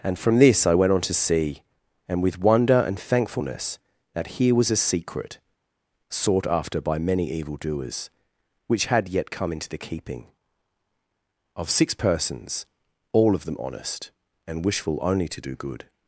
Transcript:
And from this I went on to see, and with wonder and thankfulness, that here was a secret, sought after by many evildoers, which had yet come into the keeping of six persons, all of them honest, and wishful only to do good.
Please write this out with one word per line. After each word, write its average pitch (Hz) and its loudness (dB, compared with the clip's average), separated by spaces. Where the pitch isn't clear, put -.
And 95 -2
from 117 4
this 131 8
I 85 6
went 92 6
on 92 4
to - -4
see, 80 0
and 90 -2
with 90 -2
wonder 117 6
and 98 -2
thankfulness, - -4
that 82 -6
here 123 2
was 117 2
a 110 0
secret, - -4
sought - 0
after 82 -2
by 78 -2
many 87 0
evildoers, 73 -6
which 113 0
had 113 0
yet 90 -2
come 85 -4
into 80 -8
the 78 -10
keeping 78 -10
of 85 -6
six - 0
persons, - -2
all 110 6
of 82 -6
them 78 -6
honest, - -10
and 82 -6
wishful 85 -2
only 90 0
to - -12
do 65 -10
good. 65 -10